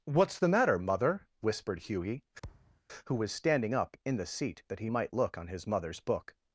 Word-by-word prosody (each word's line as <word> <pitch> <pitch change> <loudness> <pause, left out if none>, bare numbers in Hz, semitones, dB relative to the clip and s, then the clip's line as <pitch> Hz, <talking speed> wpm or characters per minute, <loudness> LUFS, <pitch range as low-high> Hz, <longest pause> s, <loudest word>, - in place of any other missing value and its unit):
"What's 170 +6 +4
the 180 - +5
matter, 205 - +6
mother?" 95 - +1
whispered 110 -1 -2
Hughie, 105 +6 -4 0.8
who 130 - 0
was 110 -3 -1
standing 130 -4 +2
up - - -1
in 135 -1 0
the 90 - -3
seat - - -5
that 95 - -6
he 110 +1 -5
might 115 +1 -1
look - - +1
on 85 +1 -10
his 90 -2 -9
mother's - - -2
book. - - -3
115 Hz, 190 wpm, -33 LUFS, 95-150 Hz, 0.8 s, matter